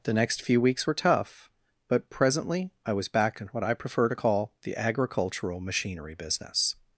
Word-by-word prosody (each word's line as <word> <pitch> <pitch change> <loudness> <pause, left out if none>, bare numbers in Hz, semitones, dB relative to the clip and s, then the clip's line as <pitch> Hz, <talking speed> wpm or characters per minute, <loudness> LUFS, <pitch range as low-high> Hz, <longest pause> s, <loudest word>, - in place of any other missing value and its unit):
The 115 - -1
next 115 +1 +2
few 120 -1 +4
weeks 130 +4 +2
were 155 - +2
tough, - - +1 0.4
but 125 - +1
presently 165 +7 +1 0.2
I 110 - +1
was 100 -2 -2
back 110 0 +1
in 105 - -10
what 115 +3 -6
I 120 - +1
prefer 120 -2 0
to 125 - -2
call 105 -4 0
the - - -7
agricultural 110 -7 -2
machinery 90 -4 -4
business. 80 -2 0
115 Hz, 180 wpm, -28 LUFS, 100-125 Hz, 0.4 s, few